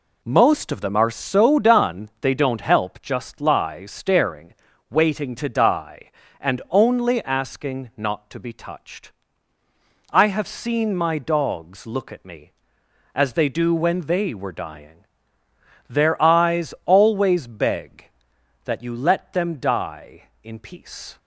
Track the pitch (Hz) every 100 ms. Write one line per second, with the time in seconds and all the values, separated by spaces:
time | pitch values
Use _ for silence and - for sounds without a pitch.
0 | _ _ 117 147 262 302 - 113 98 104
1 | 113 - - 196 233 302 220 220 98 85
2 | 107 _ 131 131 139 113 - - - -
3 | - 131 - - 147 127 80 78 98 -
4 | - 185 104 76 82 _ _ _ _ 147
5 | 165 147 139 117 143 127 113 87 76 76
6 | - _ _ _ - 127 - 196 233 247
7 | 240 247 - 135 135 - 139 131 123 -
8 | 107 104 _ 117 107 - - 80 - -
9 | - _ _ _ _ _ _ _ _ _
10 | _ 170 208 190 196 - 233 233 220 185
11 | 170 160 131 151 135 87 82 95 113 127
12 | - 104 95 82 76 _ _ _ _ _
13 | _ - 139 139 147 160 170 165 165 175
14 | 143 180 202 104 98 85 82 78 73 82
15 | _ _ _ _ _ _ _ _ _ 123
16 | 156 - 156 170 170 170 165 - - 190
17 | 220 202 196 180 120 107 123 90 78 -
18 | _ _ _ _ _ _ - 113 120 120
19 | 147 185 _ 185 175 147 135 117 85 76
20 | - 82 _ _ 113 110 - 175 - -
21 | - -